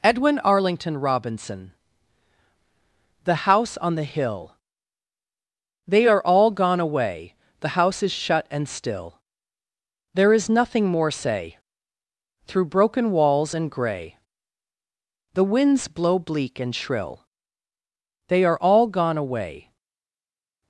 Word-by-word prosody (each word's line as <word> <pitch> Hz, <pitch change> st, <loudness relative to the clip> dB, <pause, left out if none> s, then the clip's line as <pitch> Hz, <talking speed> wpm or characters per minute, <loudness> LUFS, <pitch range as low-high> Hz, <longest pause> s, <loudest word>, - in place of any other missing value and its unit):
Edwin 265 Hz, +7 st, +3 dB
Arlington 185 Hz, -, +1 dB
Robinson 115 Hz, -8 st, -5 dB, 1.5 s
The 175 Hz, -3 st, 0 dB
House 205 Hz, +3 st, +3 dB
on 170 Hz, 0 st, -2 dB
the 155 Hz, -3 st, -5 dB
Hill 125 Hz, -, -6 dB, 1.3 s
THEY 215 Hz, +4 st, +5 dB
are 205 Hz, -4 st, +5 dB
all 195 Hz, +5 st, +6 dB
gone 185 Hz, -4 st, 0 dB
away, 155 Hz, -3 st, -4 dB, 0.2 s
The -, -, -5 dB
house 180 Hz, +3 st, +2 dB
is 200 Hz, -2 st, -1 dB
shut 160 Hz, -3 st, -1 dB
and 145 Hz, 0 st, -5 dB
still, -, -, -9 dB, 0.9 s
There 195 Hz, +3 st, +5 dB
is 220 Hz, -1 st, +3 dB
nothing 230 Hz, -1 st, +2 dB
more 165 Hz, -4 st, 0 dB
say. 85 Hz, -9 st, -5 dB, 0.9 s
Through 185 Hz, -5 st, -2 dB
broken 220 Hz, +3 st, +2 dB
walls 150 Hz, -1 st, +2 dB
and 160 Hz, -3 st, -5 dB
gray 105 Hz, -10 st, -6 dB, 1.2 s
The 190 Hz, -, +3 dB
winds 265 Hz, +6 st, +2 dB
blow 175 Hz, +2 st, 0 dB
bleak 150 Hz, -6 st, -6 dB
and 125 Hz, -2 st, -5 dB
shrill: -, -, -6 dB, 1.0 s
They 180 Hz, +1 st, +3 dB
are 170 Hz, -2 st, +2 dB
all 215 Hz, +6 st, +5 dB
gone 170 Hz, -5 st, -1 dB
away. 130 Hz, -6 st, -7 dB
175 Hz, 115 wpm, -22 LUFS, 145-200 Hz, 1.5 s, all